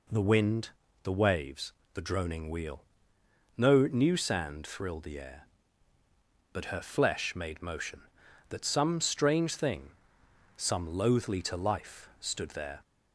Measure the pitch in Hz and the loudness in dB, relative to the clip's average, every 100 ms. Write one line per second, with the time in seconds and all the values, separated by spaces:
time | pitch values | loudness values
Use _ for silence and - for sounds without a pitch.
0 | _ 113 101 110 104 113 110 _ _ _ | _ 0 4 6 4 0 -6 _ _ _
1 | - 95 104 87 69 67 - _ _ - | -4 4 4 4 -2 -10 -14 _ _ -10
2 | 80 92 87 82 78 82 80 69 _ _ | -2 -2 0 -4 -4 -4 -6 -8 _ _
3 | _ _ _ _ _ - 127 139 135 123 | _ _ _ _ _ 2 6 6 6 4
4 | 147 180 - 95 76 76 76 - 95 80 | 2 2 0 -2 -2 -8 -12 -8 -6 -6
5 | 78 71 67 69 - _ _ _ _ _ | -8 -10 -10 -16 -20 _ _ _ _ _
6 | _ _ _ _ _ 92 - 90 - - | _ _ _ _ _ -8 -6 -8 -4 2
7 | 127 78 - 90 82 76 87 78 - - | 2 2 -6 -6 -8 -8 -8 -6 -8 -12
8 | - _ - - _ - - 143 151 170 | -20 _ -20 -20 _ -6 0 2 2 2
9 | - - 143 160 165 - 147 87 71 - | -2 2 4 4 2 0 -2 -2 -8 -20
10 | _ _ _ _ _ - - 95 82 90 | _ _ _ _ _ -6 -2 0 -2 2
11 | 113 123 - 95 - 90 98 92 - - | 4 4 2 -4 -4 -2 0 -2 -6 -20
12 | - - - - - 76 73 73 _ _ | -20 -12 -10 -6 -8 -6 -8 -10 _ _
13 | _ | _